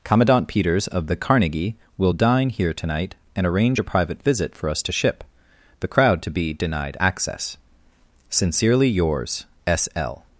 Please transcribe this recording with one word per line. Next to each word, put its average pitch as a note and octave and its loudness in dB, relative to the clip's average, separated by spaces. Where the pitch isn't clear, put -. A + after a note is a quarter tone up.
Commandant A#2+ 4
Peters F2+ 0
of F2 -4
the E2+ -2
"Carnegie" F2+ 0
will F#2 2
dine B2 2
here F2 -2
tonight E2 -4
and F#2 0
arrange G#2+ 2
a G2+ -2
private E2+ -2
visit G#2+ 0
for - -6
us D#2 -4
to F2+ -8
ship, - -2
the - -6
crowd A2+ 2
to - -8
be D#2+ -2
denied D2+ -4
access. - -2
Sincerely A2+ 2
Yours, D#2+ 0
S. E2+ 0
L. C#2+ -6